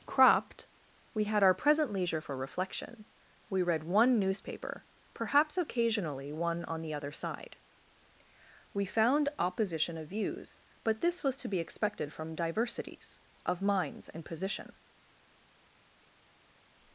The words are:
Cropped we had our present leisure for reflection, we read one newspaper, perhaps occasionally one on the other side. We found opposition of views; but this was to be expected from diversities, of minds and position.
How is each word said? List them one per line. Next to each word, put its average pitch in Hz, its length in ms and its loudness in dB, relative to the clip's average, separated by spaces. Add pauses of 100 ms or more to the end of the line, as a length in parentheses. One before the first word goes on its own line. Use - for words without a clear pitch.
Cropped - 600 4 (460)
we 214 120 0
had 208 180 4
our 190 100 8
present 294 380 2
leisure 180 300 0
for 143 180 -4
reflection, - 680 -6 (440)
we 190 140 2
read 165 200 2
one 220 360 4
newspaper, - 640 -2 (300)
perhaps 285 420 0
occasionally 208 720 0
one 170 340 0
on 165 180 -4
the 156 100 -4
other 147 180 -4
side. - 460 -6 (1160)
We 202 120 0
found 262 420 2 (120)
opposition 175 580 -2
of 156 120 -8
views; 190 500 -4 (240)
but 220 180 0
this 339 200 2
was 269 160 2
to - 120 -4
be 190 100 0
expected - 540 -2
from 160 220 -6
diversities, - 840 -2 (260)
of 175 160 0
minds 190 460 0
and - 180 -8
position. - 480 -4 (2250)